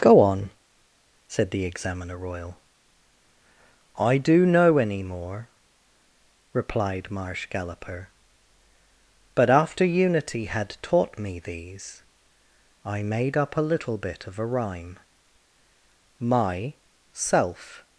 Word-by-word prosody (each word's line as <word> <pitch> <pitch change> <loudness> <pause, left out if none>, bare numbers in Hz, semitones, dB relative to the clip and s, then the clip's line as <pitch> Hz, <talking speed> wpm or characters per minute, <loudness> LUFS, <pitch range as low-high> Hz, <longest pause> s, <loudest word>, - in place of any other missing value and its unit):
"Go - - +11
on," 100 0 +3 0.8
said - - -1
the 95 - -2
Examiner 90 0 -7
Royal. 90 -1 -10 1.4
"I 120 +5 +4
do 165 +6 +6
know 170 -3 +7
any 100 -6 -1
more," 95 +5 -10 1.0
replied 95 -2 -3
Marsh 95 -2 -6
Galloper; 90 0 -9 1.3
"but 125 -2 +5
after 155 +6 +5
Unity 170 -10 +1
had 105 -3 -5
taught 175 -9 +1
me 100 -4 -8
these, 85 +3 -13 0.8
I 105 0 -5
made 115 +7 -2
up 145 +2 0
a - - +4
little 155 -8 -2
bit 95 -3 -9
of 95 - -15
a 110 - -3
rhyme 95 -8 -5 1.2
my 120 - -1 0.4
self. - - -1
105 Hz, 105 wpm, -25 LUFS, 90-135 Hz, 1.4 s, Go